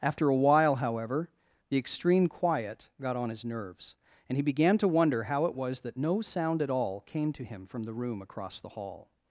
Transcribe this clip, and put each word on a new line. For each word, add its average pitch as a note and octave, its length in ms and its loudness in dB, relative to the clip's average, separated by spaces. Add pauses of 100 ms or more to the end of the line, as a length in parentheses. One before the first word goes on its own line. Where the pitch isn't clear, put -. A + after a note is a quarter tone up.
After D3+ 280 2
a C3+ 60 4
while, C#3+ 400 6
however, A#2+ 540 -2 (400)
the C3+ 80 0
extreme F3+ 500 2
quiet D3 640 -4 (100)
got B2+ 160 -4
on B2 140 -2
his A2+ 160 -8
nerves, A2+ 520 -8 (320)
and C3 80 -2
he C#3+ 60 0
began D3+ 360 4
to G3+ 100 2
wonder D#3 360 4
how C#3+ 220 0
it - 100 -4
was B2+ 260 -6
that A#2 160 -10
no D#3+ 240 0
sound E3 420 -2
at C#3 80 -2
all G#2+ 300 -2
came D3+ 320 -4
to C3 120 -10
him G2+ 220 -12
from A#2 160 -8
the A2 100 -8
room A#2 300 -6
across F#2+ 380 -10
the - 120 -14
hall. G2 380 -12 (220)